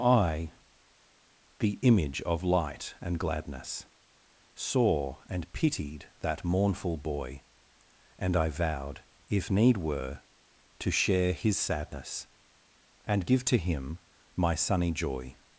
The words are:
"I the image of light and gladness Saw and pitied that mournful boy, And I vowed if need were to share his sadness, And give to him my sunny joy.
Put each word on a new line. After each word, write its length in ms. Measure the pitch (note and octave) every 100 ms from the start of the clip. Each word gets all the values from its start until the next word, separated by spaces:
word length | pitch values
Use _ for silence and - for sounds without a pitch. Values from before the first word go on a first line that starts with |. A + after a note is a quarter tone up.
"I 500 | B2 B2 F2 D#2 E2+ - _ _ _ _ _ _ _ _ _ _
the 180 | G#2 -
image 380 | C3 A2 D2 C2+
of 200 | - E2+
light 520 | F2+ F2 D2+ - - -
and 200 | F2+ E2+
gladness 680 | E2 D#2 D2+ C2 B1+ - - _ _ _ _ _ _
Saw 640 | - - C3 A2+ D#2 C#2 C2+ -
and 220 | F#2 E2
pitied 540 | - D#3+ - D2 D2+ - _
that 240 | E2 D#2
mournful 540 | F2 F#2 G2+ F#2 F#2 D#2+
boy, 440 | D2+ D2 B1+ C2+ _ _ _ _ _ _ _ -
And 180 | F#2 F2
I 140 | D#2+
vowed 520 | D2+ E2 D2 C#2 C#2+ - _ _
if 220 | G2+ -
need 280 | G2+ A#2+ A2
were 440 | D#2+ C#2+ C2 D2 _ _ _ _ _ _
to 100 | -
share 420 | - - F#2 F2+
his 240 | E2+ A2 G2+
sadness, 720 | - D#2 D2+ C#2+ - - - _ _ _ _ _ _ _ -
And 200 | G2+ F2
give 180 | B2+ -
to 120 | A#2
him 400 | E2+ D2 C2+ E2 _ _ _ -
my 180 | E2+
sunny 380 | D#2+ - F#2 F2
joy. 440 | D#2+ D2+ C2 B1+ - _